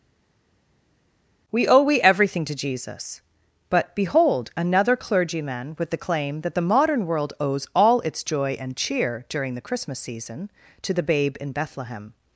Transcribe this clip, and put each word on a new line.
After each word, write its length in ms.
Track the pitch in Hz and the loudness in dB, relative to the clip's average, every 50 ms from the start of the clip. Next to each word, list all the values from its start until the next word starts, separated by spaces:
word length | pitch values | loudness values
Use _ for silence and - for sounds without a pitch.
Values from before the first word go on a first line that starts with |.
| _ _ _ _ _ _ _ _ _ _ _ _ _ _ _ _ _ _ _ _ _ _ _ _ _ _ _ _ _ _ | _ _ _ _ _ _ _ _ _ _ _ _ _ _ _ _ _ _ _ _ _ _ _ _ _ _ _ _ _ _
"WE 160 | - 233 247 | 0 0 4
OWE 160 | - 247 269 | 6 6 6
we 200 | 285 285 294 254 | 6 6 2 6
EVERYTHING 420 | - 185 196 185 208 196 - 170 156 | 6 6 6 6 2 2 2 -4 -4
TO 120 | 143 151 | -4 -6
JESUS" 640 | 131 - 143 131 123 - - 104 - - - - - _ _ _ _ _ _ _ _ _ _ | -6 -4 -6 -6 -6 -8 -12 -12 -12 -14 -16 -16 -18 _ _ _ _ _ _ _ _ _ _
But, 260 | 185 175 - - _ | 2 2 2 0 _
behold! 560 | - 202 165 - 311 339 294 170 127 113 - _ | -4 -2 2 4 4 4 6 2 0 -4 -4 _
another 400 | 170 170 180 180 185 202 226 247 | -2 0 2 2 4 4 4 2
clergyman 800 | 247 - - 214 185 175 160 165 160 147 143 127 123 127 147 160 - | 0 0 0 2 2 2 0 -4 -6 -4 -4 -6 -6 -8 -10 -6 -6
with 120 | 165 156 | -4 -4
the 60 | 165 | -4
claim 440 | 156 - - 170 156 143 143 147 156 | -6 -2 -2 -2 -2 -2 -4 -4 -4
that 140 | 151 175 - | -6 -4 -2
the 60 | 180 | 0
modern 460 | 170 175 208 262 302 320 302 254 190 | 0 2 4 4 4 2 2 0 0
world 260 | 165 165 156 147 147 - _ | 0 0 -2 -2 -4 -4 _
owes 300 | 147 139 139 139 - _ _ | -2 -2 -2 -2 -4 _ _
all 280 | 175 202 226 247 247 | 4 6 6 4 4
its 240 | - 151 - - - | 0 -4 -6 -6 -6
joy 320 | - 160 143 139 135 135 - | -4 -2 0 0 -2 -2 -4
and 160 | 131 131 127 | -6 -8 -6
cheer, 500 | - - - 277 269 180 123 120 117 123 _ | -6 -6 -4 -2 -2 -2 -2 -4 -6 -10 _
during 260 | - 151 135 131 123 | -6 -4 -4 -4 -6
the 60 | 123 | -8
Christmas 400 | - - 247 240 - - 131 - | -6 -6 -6 -6 -6 -8 -10 -8
season, 480 | - - 117 113 - - 113 131 196 208 _ _ _ - _ _ | -8 -10 -10 -10 -10 -12 -10 -10 -12 -12 _ _ _ -20 _ _
"to 120 | - - 185 | -6 -2 -2
the 100 | 170 156 | -2 0
babe 340 | 160 160 147 143 143 135 - | 2 2 2 2 0 -2 -4
in 140 | 143 143 131 | -8 -6 -4
Bethlehem." 600 | 139 156 - - 143 127 113 123 104 104 107 - _ _ _ _ | -6 -6 -6 -8 -12 -10 -10 -10 -12 -12 -14 -18 _ _ _ _